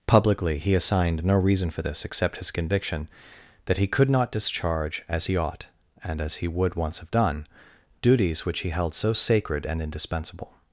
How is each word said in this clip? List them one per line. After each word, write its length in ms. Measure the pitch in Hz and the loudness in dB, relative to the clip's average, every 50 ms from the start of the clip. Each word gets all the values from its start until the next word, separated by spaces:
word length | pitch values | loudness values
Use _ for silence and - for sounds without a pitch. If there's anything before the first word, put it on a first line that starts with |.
| _ | _
Publicly 500 | - 120 110 - 107 101 - 92 82 78 | 6 4 4 6 4 0 0 0 -4 -4
he 180 | 73 - 101 98 | -2 0 0 4
assigned 480 | 90 - - 101 92 87 85 82 80 82 | 4 4 4 4 4 2 0 0 0 2
no 120 | 92 98 | 2 2
reason 340 | 98 92 98 101 92 92 85 | 4 4 4 2 2 0 -2
for 120 | - - | -4 -4
this 260 | 82 - - - - | -6 -4 -4 -4 -4
except 320 | - - - 92 - - | -2 0 0 0 0 -2
his 140 | - - - | -4 -6 -4
conviction 580 | - - 82 80 101 95 - - - 76 78 - - - - - - - - - _ _ _ | -2 -4 -2 0 -2 -2 -2 -4 -6 -6 -6 -10 -14 -20 -20 -20 -20 -20 -20 -20 _ _ _
that 100 | - 92 | -2 0
he 100 | - 101 | 0 0
could 220 | 98 - - 135 135 | 0 4 2 4 4
not 220 | 135 127 123 - | 4 0 0 -2
discharge 720 | - 107 - - - - - 85 80 80 78 76 - - - - | -2 0 0 0 -2 -2 -2 -2 -2 -2 -4 -6 -6 -10 -6 -4
as 180 | 85 82 - | 0 0 2
he 100 | - 95 | 2 2
ought, 300 | 87 82 73 - - - - _ _ _ _ _ _ | 0 0 -2 -6 -10 -18 -20 _ _ _ _ _ _
and 180 | - 90 82 78 | -8 -6 -4 -4
as 160 | 76 78 - | -2 -4 -4
he 100 | - 90 | -4 -4
would 280 | 85 82 87 95 90 87 | -4 -2 -2 -2 -2 -2
once 240 | 87 82 78 - - | -4 -4 -4 -4 -8
have 120 | 85 - | -8 -2
done, 360 | - 117 113 87 73 76 76 _ _ - - - - _ _ _ _ _ | 0 0 0 0 -2 -4 -10 _ _ -20 -20 -20 -20 _ _ _ _ _
duties 440 | - 120 131 120 101 85 80 - - | 4 4 4 4 4 0 0 -2 -4
which 160 | 87 82 - | -4 -6 -4
he 100 | - 90 | -6 -4
held 240 | 78 87 87 80 - | -4 -2 -2 0 0
so 180 | - - 110 | 0 0 2
sacred 540 | 113 - - - 113 107 - - 76 73 60 | 4 4 4 6 4 2 2 -2 -6 -4 -4
and 160 | - 80 80 | -4 -4 -4
indispensable. 760 | 80 78 78 - - - 82 82 80 - - 85 - - _ _ _ _ | -4 -6 -4 -4 -4 -4 -4 -6 -6 -6 -8 -10 -16 -16 _ _ _ _